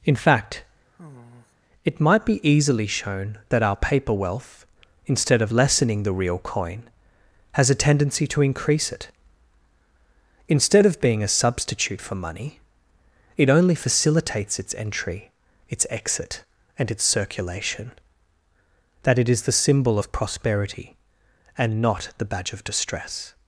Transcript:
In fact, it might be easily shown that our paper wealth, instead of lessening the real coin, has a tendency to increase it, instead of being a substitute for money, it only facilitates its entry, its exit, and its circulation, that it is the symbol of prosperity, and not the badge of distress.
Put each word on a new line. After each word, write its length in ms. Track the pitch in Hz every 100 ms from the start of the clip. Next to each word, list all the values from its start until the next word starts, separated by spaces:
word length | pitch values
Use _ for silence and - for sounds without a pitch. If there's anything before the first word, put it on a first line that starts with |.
In 120 | -
fact, 480 | 131 - 131 - - - _ _ _ 160 127 120 120 _ _ _ _
it 160 | - -
might 260 | 151 214 220
be 140 | - 151
easily 380 | 147 143 117 104
shown 520 | - - 98 98 107 _
that 140 | 120
our 120 | 107 101
paper 380 | - 139 127
wealth, 520 | 101 95 110 - - _ _ _ _ -
instead 360 | 127 - 120
of 120 | 107
lessening 520 | 113 135 - 123 104
the 100 | 104
real 260 | 95 92 90
coin, 440 | - 104 85 101 - _ _ _ _ _ _
has 180 | - 131
a 40 |
tendency 520 | 131 147 147 147 - 147
to 160 | -
increase 500 | 139 131 - 151 -
it, 160 | - - _ _ _ _ _ _ _ _ _ _ _ _ _ -
instead 360 | 151 - 202
of 160 | 208 160
being 220 | 127 107
a 60 | 104
substitute 720 | - 120 120 - - - 95
for 140 | -
money, 460 | 95 85 80 147 - _ _ _ _ _ _ _ -
it 100 | 135
only 260 | 143 180
facilitates 840 | 156 120 - 156 160 - 107 101 -
its 160 | 95
entry, 560 | - 107 - - 92 - _ _ _ _
its 180 | 120 -
exit, 540 | 110 - - - - _ _ _ -
and 140 | 117
its 120 | 110
circulation, 880 | - 113 98 - 90 90 - - 117 - _ _ _ _ _ _ _ _ _ _
that 160 | - 123
it 120 | 120
is 120 | 120
the 100 | -
symbol 460 | - - 139 123 104
of 160 | -
prosperity, 840 | - 107 - 117 104 101 - - _ _ _ _ _ _ -
and 240 | 117 110
not 280 | 117 101 - -
the 60 |
badge 280 | 104 95 90
of 120 | 101
distress. 680 | - - - - - - - _